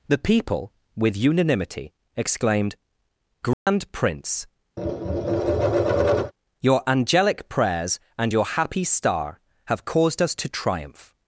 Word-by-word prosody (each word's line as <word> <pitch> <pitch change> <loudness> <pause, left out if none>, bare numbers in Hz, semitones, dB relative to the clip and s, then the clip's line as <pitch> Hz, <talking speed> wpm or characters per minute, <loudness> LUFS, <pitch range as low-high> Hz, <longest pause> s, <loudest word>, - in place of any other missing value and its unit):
The 145 - +4
people, 210 - 0 0.2
with 110 -1 +1
unanimity, 145 - +1 0.2
exclaimed, 105 -2 +1 0.7
"Grand 195 +10 0
prince, 75 -4 -2 2.1
your 130 0 +4
angelic 130 - +3
prayers 90 -8 0 0.2
and 115 -1 0
your 110 -1 +3
happy 160 - -1
star 75 - 0 0.3
have - - -3
caused 165 +1 +2
us 175 - +2
to - - -3
triumph." 70 -4 -5
125 Hz, 100 wpm, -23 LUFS, 105-165 Hz, 2.1 s, The